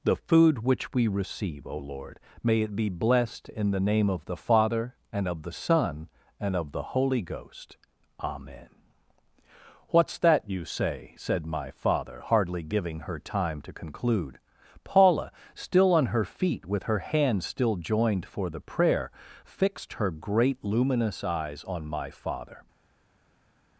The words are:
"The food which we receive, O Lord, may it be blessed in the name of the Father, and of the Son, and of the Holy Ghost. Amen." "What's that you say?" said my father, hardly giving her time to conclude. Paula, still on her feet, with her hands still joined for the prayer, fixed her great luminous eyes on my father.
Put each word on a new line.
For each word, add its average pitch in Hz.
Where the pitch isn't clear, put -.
"The 98
food 160
which 127
we 120
receive, 92
O 71
Lord, 69
may 113
it 107
be 107
blessed 113
in 104
the 95
name 104
of 92
the 90
Father, 113
and 101
of 87
the 85
Son, 87
and 101
of 82
the 76
Holy 131
Ghost. -
Amen." 69
"What's -
that 160
you 92
say?" 73
said 87
my 71
father, 80
hardly 90
giving 82
her 82
time 80
to -
conclude. 82
Paula, 180
still 185
on 156
her 104
feet, 165
with 95
her 107
hands 127
still 117
joined 107
for 92
the 80
prayer, 110
fixed -
her 101
great 107
luminous 117
eyes 78
on 85
my 76
father. -